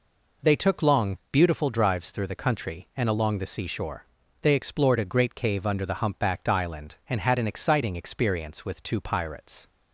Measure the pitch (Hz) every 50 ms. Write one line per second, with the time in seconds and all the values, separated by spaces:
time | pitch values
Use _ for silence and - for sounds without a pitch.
0 | _ _ _ _ _ _ _ _ - 151 151 - - 196 185 - 147 147 143 127
1 | 107 98 95 - _ _ - 135 165 - 151 - 151 139 113 117 110 98 92 90
2 | 90 - - - 98 90 92 - - 127 113 - - - 82 82 - _ _ -
3 | 123 113 110 107 110 107 107 95 92 - - - 95 90 - - 98 78 71 -
4 | - _ _ _ _ _ _ _ - 151 143 131 - - - - 143 131 127 113
5 | 104 92 - 123 123 120 _ - - 113 101 98 92 107 101 95 98 92 95 -
6 | - 104 95 _ - 95 90 - _ - 104 95 90 85 82 76 73 76 - _
7 | _ - 131 107 82 127 127 123 113 107 - - - - 151 151 131 104 90 87
8 | - - - - 131 104 92 85 78 76 - - - 101 90 - _ - 120 104
9 | _ - - 92 85 78 73 - _ - - - - _ _ _ _ _